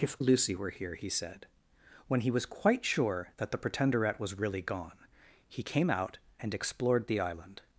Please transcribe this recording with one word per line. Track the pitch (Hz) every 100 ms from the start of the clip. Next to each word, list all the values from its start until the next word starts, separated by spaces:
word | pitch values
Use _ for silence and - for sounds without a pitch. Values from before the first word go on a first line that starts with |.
'If | - -
Lucy | 127 127 - 92
were | 98
here,' | - 90 82
he | 98
said. | - 85 - - _ _ _ - - -
When | 127
he | 117
was | 120
quite | - - 202 247
sure | - 175 113 90 87 -
that | 107
the | -
Pretenderette | 117 - 135 120 107 -
was | 101
really | 95 104 95
gone, | 90 95 85 - - - - - _
he | -
came | - 143 175
out | 92 95 - - -
and | 110 104
explored | - - 123 123 107
the | 107
island. | 87 82 90 98 -